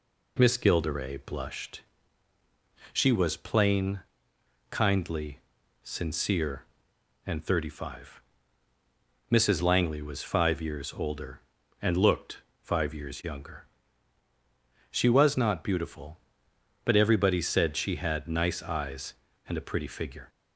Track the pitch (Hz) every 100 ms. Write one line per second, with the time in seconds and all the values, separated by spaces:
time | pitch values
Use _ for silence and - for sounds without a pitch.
0 | _ _ _ - 123 - 101 85 78 71
1 | 67 67 - 71 65 - - - _ _
2 | _ _ _ _ _ _ _ _ - -
3 | 135 107 85 - - 110 101 98 95 98
4 | - _ _ _ _ _ _ - 107 98
5 | 85 80 76 71 _ _ _ _ - -
6 | 82 76 - 92 76 67 - _ _ _
7 | _ _ - 80 - 90 78 - 76 69
8 | 67 - _ _ _ _ _ _ _ _
9 | _ _ _ 117 - 82 87 92 85 76
10 | 73 71 - 95 85 78 80 76 69 -
11 | 78 76 76 73 _ _ _ _ 98 90
12 | 101 85 - - _ _ - 85 78 76
13 | 71 67 82 73 71 76 - _ _ _
14 | _ _ _ _ _ _ _ _ _ -
15 | 123 123 147 127 113 90 - 90 80 -
16 | 73 80 _ _ _ _ _ _ - 104
17 | 107 107 95 92 82 95 82 73 - 73
18 | 82 76 82 80 87 - 87 80 71 69
19 | - - _ _ - 82 - 85 73 -
20 | 73 69 - _ _